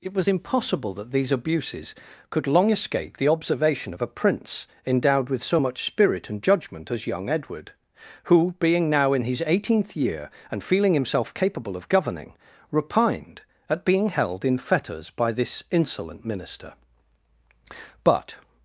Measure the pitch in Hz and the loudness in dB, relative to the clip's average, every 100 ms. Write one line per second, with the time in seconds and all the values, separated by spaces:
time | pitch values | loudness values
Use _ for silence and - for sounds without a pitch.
0 | 190 196 180 190 - 262 - 156 113 92 | -2 0 2 0 0 -2 0 -2 -2 -6
1 | 117 135 131 131 160 160 - 85 - - | -2 0 2 0 0 -2 -2 -10 -12 -18
2 | - - _ 160 143 156 214 208 - 98 | -20 -20 _ -2 2 4 4 0 -2 -4
3 | 78 - 135 160 - 131 156 135 104 87 | -6 0 2 2 0 0 2 0 -6 -6
4 | 120 - 208 120 - - - _ - 127 | -6 0 0 0 -6 -14 -14 _ -2 2
5 | 139 139 131 123 - 165 131 - - - | 4 2 0 -4 0 0 0 -4 -8 2
6 | 196 92 - 104 139 190 - 82 80 117 | 2 2 -4 -4 2 2 0 -14 -6 -4
7 | - 90 101 156 139 - - _ _ _ | -4 -4 -2 -4 -4 -12 -14 _ _ _
8 | - - - 175 180 175 165 175 160 147 | -20 -20 4 6 6 0 0 2 2 4
9 | 139 135 120 127 160 196 - 226 202 156 | 4 2 0 -2 0 0 2 0 0 -2
10 | 120 78 73 - - - - 190 202 156 | -2 -2 -10 -18 -8 -8 0 2 4 2
11 | 127 135 113 - 190 156 113 90 - 190 | 2 -2 -2 -2 -2 -2 -8 -10 2 2
12 | 143 85 67 - _ _ _ 151 147 214 | 2 -8 -12 -20 _ _ _ -2 0 2
13 | 233 101 - - _ _ _ 170 - 190 | 2 0 -8 -20 _ _ _ -2 2 2
14 | 208 160 101 92 135 127 - 175 - 80 | 0 0 -2 -2 -2 -2 0 0 0 -12
15 | 80 - 117 113 123 - - 175 156 - | -12 -2 -2 0 -4 -6 -2 0 0 -4
16 | 85 92 113 101 85 - 76 - _ _ | -10 -8 -8 -8 -8 -14 -16 -20 _ _
17 | _ _ _ _ _ _ _ - - _ | _ _ _ _ _ _ _ -20 -20 _
18 | 175 104 - - _ _ | 2 2 -2 -20 _ _